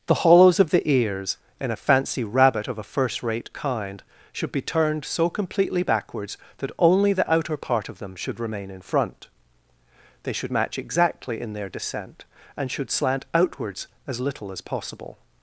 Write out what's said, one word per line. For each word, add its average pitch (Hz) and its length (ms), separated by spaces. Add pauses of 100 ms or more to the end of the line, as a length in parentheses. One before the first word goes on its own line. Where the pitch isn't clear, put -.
The - 160
hollows 175 360
of 170 120
the - 180
ears, 104 480 (220)
in 135 100
a 113 60
fancy 135 480
rabbit 113 440
of 107 120
a 107 40
first - 380
rate 117 320
kind, 104 500 (300)
should - 180
be 139 100
turned 151 440
so 170 240
completely 185 540
backwards 120 540 (200)
that 135 220
only 196 340
the 175 200
outer 160 240
part 117 300
of 104 120
them 95 160
should 107 240
remain 104 320
in 95 100
front: - 460 (960)
they 123 100
should 127 200
match 117 280
exactly 131 640
in 107 120
their 104 160
descent, 107 540 (320)
and 135 160
should - 220
slant 135 320 (100)
outwards 151 540 (180)
as 120 140
little 117 320
as 92 80
possible." - 580 (240)